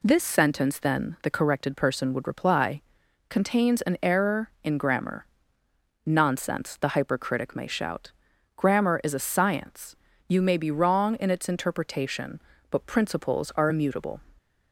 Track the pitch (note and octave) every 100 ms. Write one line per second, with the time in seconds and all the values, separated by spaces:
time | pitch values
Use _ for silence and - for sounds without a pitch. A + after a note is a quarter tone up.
0 | G#3 E4 - - D3+ - C#3 - C#3+ C3+
1 | - E3 D3+ - D3+ C#3 C3+ C3+ C3+ -
2 | C3 C3 - - F#3 D#3+ A2 D3 _ _
3 | _ _ _ - G3 A#3+ A#3+ A#3+ - F3+
4 | F3+ F#3 G3+ G#3+ A3 _ D#3 D3 C#3 B2
5 | - - - _ _ _ _ _ _ _
6 | - D#3 D3+ C3 - - - - C#3+ D3+
7 | C#3 B2+ - A#2+ B2+ - B2+ - E2+ E2+
8 | - _ _ _ _ - F#3 G3+ G3 E3
9 | D#3 C3+ - - G3 D#3+ - - - -
10 | _ _ _ F3+ F#3 F3 D#3 D3 F3 F#3+
11 | G#3 A3 F#3+ F3+ - F3+ F3+ E3+ D#3+ -
12 | C3+ - C3+ D#3 _ _ _ - - A#3
13 | A3 D3 - C#3 D#3 - D#3 D#3 D3 -
14 | - - - _ _ _ _